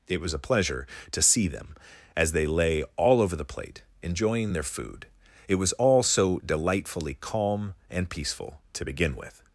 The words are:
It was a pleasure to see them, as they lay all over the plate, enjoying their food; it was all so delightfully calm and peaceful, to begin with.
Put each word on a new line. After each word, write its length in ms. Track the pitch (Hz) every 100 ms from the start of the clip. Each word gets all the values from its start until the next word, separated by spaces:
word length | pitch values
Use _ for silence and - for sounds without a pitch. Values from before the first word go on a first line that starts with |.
| -
It 140 | 90
was 120 | 85
a 60 | 78
pleasure 480 | - 120 90 64 69 - -
to 100 | -
see 260 | - 123 92
them, 280 | 58 - - - - -
as 160 | 82 80
they 160 | 78 76
lay 360 | 80 82 78 - -
all 240 | 117 127
over 140 | 101
the 100 | 85
plate, 380 | 73 - - - - _
enjoying 520 | 85 87 110 117 107
their 120 | 85
food; 420 | 71 - 55 - - _ _ - -
it 80 | 95
was 160 | 92
all 280 | - 131 131
so 380 | 123 - 95 90
delightfully 760 | - 78 87 98 - 90 76
calm 600 | 69 - 110 101 104 104 92 _
and 200 | 90 92
peaceful, 500 | 85 71 - - - _
to 100 | -
begin 340 | - 69 80 64
with. 260 | - - _